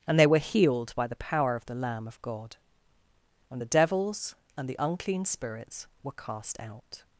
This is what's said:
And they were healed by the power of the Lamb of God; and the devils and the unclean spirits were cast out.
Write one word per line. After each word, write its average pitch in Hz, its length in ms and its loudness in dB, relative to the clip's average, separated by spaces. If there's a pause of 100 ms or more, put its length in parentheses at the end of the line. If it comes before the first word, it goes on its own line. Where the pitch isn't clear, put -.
And 160 120 4
they 151 80 10
were 156 120 8
healed 139 560 2
by 120 120 0
the - 100 -8
power 139 380 0
of 117 120 -8
the 120 80 -8
Lamb 117 320 -4
of - 140 -16
God; 113 340 -10 (960)
and 123 100 -8
the 120 80 -4
devils 190 680 2 (220)
and 135 100 -6
the 127 100 -6
unclean 180 460 -2
spirits - 640 -10 (160)
were - 80 -8
cast - 480 -10
out. 110 440 -14 (160)